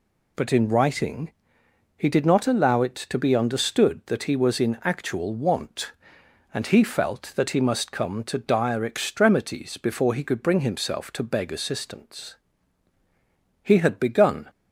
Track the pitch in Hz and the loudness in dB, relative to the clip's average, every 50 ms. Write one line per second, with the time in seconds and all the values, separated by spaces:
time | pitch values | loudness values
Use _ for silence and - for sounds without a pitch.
0 | _ _ _ _ _ _ _ - 127 - 135 120 113 107 110 117 131 147 - - | _ _ _ _ _ _ _ -6 -2 2 2 2 4 4 4 4 2 2 0 -2
1 | - 76 76 - 156 - _ _ _ _ _ _ _ _ _ _ _ _ _ _ | -6 -6 -4 -8 -10 -12 _ _ _ _ _ _ _ _ _ _ _ _ _ _
2 | - 151 143 156 143 160 175 202 - 262 254 220 156 127 123 120 127 127 - - | -2 0 0 2 4 4 4 4 4 0 0 2 2 2 4 2 0 -2 -4 -12
3 | - _ - 131 143 139 127 117 117 117 127 131 - - - - 214 147 - - | -10 _ -4 -2 2 2 2 2 2 0 -2 -2 -4 -2 2 4 4 4 2 -2
4 | _ - 117 113 - - 143 131 127 123 120 - 127 117 113 - - 175 180 - | _ -6 -6 -4 -2 -2 0 2 2 0 2 2 0 0 0 -2 -2 -4 -4 -2
5 | - - - 90 85 101 110 113 135 180 170 - - - _ - - - - _ | -6 -8 -6 -4 -4 -6 -6 -2 0 0 0 -2 -4 -12 _ -12 -12 -12 -14 _
6 | _ - - - _ _ _ _ _ _ - 110 107 - - 233 226 - - - | _ -20 -20 -20 _ _ _ _ _ _ -6 -6 0 4 4 4 4 4 0 -2
7 | - 76 - - - - - - 131 - - 143 131 123 113 - - - - - | -2 -2 -4 -10 -14 -8 -2 -2 -2 0 0 0 0 2 0 -2 -4 -8 -4 -6
8 | 117 87 95 110 113 - - 131 113 - 123 110 117 123 117 110 113 117 - - | -4 -4 -4 -8 -6 -6 -8 -8 0 0 0 2 2 0 -2 -2 -4 -6 -6 -8
9 | - - - - 208 220 196 135 - - - - - - - - - 117 - - | -10 -8 0 2 4 4 4 2 0 -4 -12 -12 -12 -14 -16 -4 -4 -4 -2 0
10 | 135 120 113 131 143 - 131 117 - 170 180 190 135 123 92 - - - - - | 0 0 0 -2 -2 -2 -4 0 0 0 0 2 0 0 -2 -2 -4 -4 -6 -6
11 | - - - - 127 113 - 110 92 80 80 76 - - 143 - - - - - | -8 -10 -8 -8 -4 -2 -2 -4 -2 -4 -8 -8 -6 -6 -6 -8 -8 -12 -14 -18
12 | - _ - - - - - _ _ _ _ _ _ _ _ _ _ _ _ _ | -18 _ -20 -18 -18 -18 -20 _ _ _ _ _ _ _ _ _ _ _ _ _
13 | _ _ _ _ _ _ _ _ _ _ _ _ _ - 208 185 165 151 101 - | _ _ _ _ _ _ _ _ _ _ _ _ _ 4 4 4 4 2 0 0
14 | 131 120 120 - 208 151 78 76 76 - _ _ _ _ | -4 0 4 4 4 4 4 -4 -10 -16 _ _ _ _